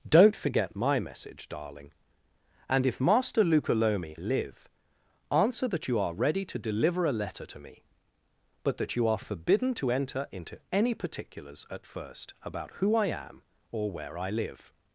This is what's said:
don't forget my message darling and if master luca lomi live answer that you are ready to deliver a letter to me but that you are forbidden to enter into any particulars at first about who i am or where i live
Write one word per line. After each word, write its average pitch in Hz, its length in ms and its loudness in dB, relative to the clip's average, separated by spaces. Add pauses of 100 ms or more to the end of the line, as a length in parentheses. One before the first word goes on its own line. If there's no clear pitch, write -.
don't 202 280 10
forget 110 400 0
my 127 240 0
message - 480 -10
darling 73 440 -12 (760)
and 131 160 4
if 127 160 0
master 214 420 4
luca 160 300 4
lomi 104 440 0
live 90 500 -4 (600)
answer 233 380 2
that 180 200 -2
you 120 100 2
are 90 160 0
ready 156 320 0
to - 120 -8
deliver 135 480 0
a 143 60 0
letter 104 340 -4
to - 140 -14
me 69 240 -16 (800)
but 135 140 0
that - 180 -4
you 120 120 2
are 110 100 2
forbidden 190 580 0
to 123 160 0
enter 135 400 -2
into 90 260 -10 (140)
any 226 220 2
particulars 76 760 -8
at - 160 -10
first - 560 -12
about 82 340 -8
who 208 200 2
i 214 120 2
am 69 340 -6 (300)
or 107 200 -2
where 76 260 -8
i 92 120 -4
live 101 420 -6 (220)